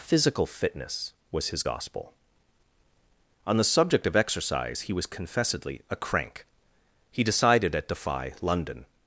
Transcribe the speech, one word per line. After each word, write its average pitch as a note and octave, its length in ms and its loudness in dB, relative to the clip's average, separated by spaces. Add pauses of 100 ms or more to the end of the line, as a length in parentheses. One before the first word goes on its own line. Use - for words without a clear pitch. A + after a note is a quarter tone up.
Physical D3 440 4
fitness - 680 -6 (180)
was D#2 180 -2
his E2 140 -4
gospel. - 520 -6 (1300)
On G#2 120 2
the A2 60 4
subject E3 440 4
of E2 80 0
exercise C2 680 0
he - 120 -6
was F2 120 0
confessedly - 760 -4 (100)
a A#2+ 40 -2
crank. - 500 -4 (640)
He B2 120 0
decided G#2+ 520 4
at D2+ 140 -4
defy C2 520 -4
London. E2 460 -2 (220)